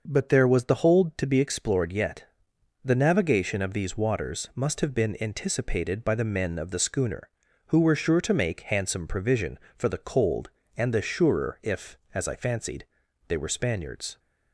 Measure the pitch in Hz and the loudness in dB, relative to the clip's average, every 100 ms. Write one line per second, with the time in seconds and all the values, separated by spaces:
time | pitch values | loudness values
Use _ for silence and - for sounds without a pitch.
0 | - 139 131 135 127 127 - 127 165 180 | 2 0 4 4 6 4 4 4 6 6
1 | 175 - 139 131 139 - 113 92 85 98 | 4 -2 0 2 2 -4 0 0 0 -2
2 | 95 - - _ _ _ _ _ 131 123 | -4 -6 -20 _ _ _ _ _ 0 4
3 | 147 180 165 107 92 101 95 101 95 - | 4 4 4 2 2 -2 -2 -2 -4 -2
4 | 107 98 65 - - - 139 - 156 127 | -2 -2 -4 -8 -10 -6 -4 -2 -2 0
5 | 113 - 107 - 196 - - 92 82 98 | -2 -2 -6 -6 -4 -4 -2 -2 0 -2
6 | 110 110 113 98 90 85 85 90 - - | -2 -2 0 0 -2 -4 -4 -4 -2 -2
7 | 120 78 - _ _ _ _ 160 160 151 | -2 -4 -12 _ _ _ _ 4 4 2
8 | - 165 - 185 85 - - 101 95 95 | 2 2 2 0 0 -4 -2 -2 -2 -6
9 | 80 98 104 123 80 - - _ 110 - | -4 -4 0 0 -2 -8 -20 _ -4 -4
10 | - 135 98 58 - _ _ - 123 113 | -2 0 2 -2 -8 _ _ -6 -2 -2
11 | - - 165 85 64 - 107 92 - - | -4 2 2 2 -2 -6 -6 -6 -8 -20
12 | _ 95 73 65 123 117 - 69 - _ | _ -6 -6 -4 -4 -4 -6 -10 -14 _
13 | _ _ _ 82 73 - 123 107 73 57 | _ _ _ -4 -4 -4 -2 -2 -6 -10
14 | - - _ _ _ | -12 -14 _ _ _